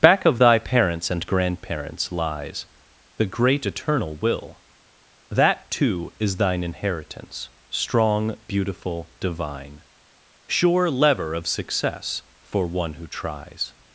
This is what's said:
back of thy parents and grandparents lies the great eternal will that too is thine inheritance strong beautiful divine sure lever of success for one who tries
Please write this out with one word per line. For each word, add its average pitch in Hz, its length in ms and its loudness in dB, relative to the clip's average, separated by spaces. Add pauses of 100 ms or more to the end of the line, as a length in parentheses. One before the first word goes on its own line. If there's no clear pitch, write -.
back 185 240 8
of 127 160 4
thy 120 200 8
parents 92 520 0
and 87 160 -2
grandparents 85 880 -2
lies 78 540 -4 (500)
the 107 100 2
great 127 400 0
eternal 95 480 -2
will 85 460 -4 (680)
that 143 440 2
too 92 480 0
is 98 160 0
thine 92 260 2
inheritance - 840 -6 (220)
strong 110 680 0 (100)
beautiful 90 760 -4
divine 73 640 -6 (680)
sure 175 400 2
lever 127 420 2
of 82 160 -4
success - 760 -6 (180)
for 95 240 -2
one 85 340 -2
who 82 80 -10
tries - 640 -8 (220)